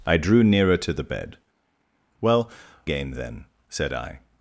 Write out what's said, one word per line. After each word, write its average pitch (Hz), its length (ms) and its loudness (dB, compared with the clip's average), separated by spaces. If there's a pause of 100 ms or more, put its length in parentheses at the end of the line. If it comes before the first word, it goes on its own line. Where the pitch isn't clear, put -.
I 85 120 2
drew 101 260 4
nearer 98 340 4
to 87 160 -6
the 71 100 -6
bed. - 340 -10 (800)
"Well, 117 300 2 (360)
game 69 260 -4
then," 60 340 -12 (240)
said 71 240 -6
I. 62 280 -10 (200)